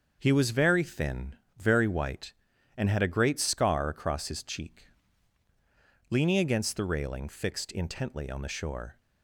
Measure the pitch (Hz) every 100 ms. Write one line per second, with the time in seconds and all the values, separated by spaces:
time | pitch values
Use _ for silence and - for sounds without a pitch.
0 | _ _ 135 139 123 113 160 180 156 -
1 | 73 64 65 - _ - 107 113 110 85
2 | 67 64 - _ _ _ _ - 104 104
3 | 98 95 123 147 - - 110 76 73 76
4 | - 73 - 76 - - - - - _
5 | _ _ _ _ _ _ _ _ _ _
6 | _ 123 160 190 160 113 107 - 95 78
7 | 69 65 71 - 98 - - 95 85 -
8 | 131 76 67 69 69 - 80 65 58 -
9 | _ _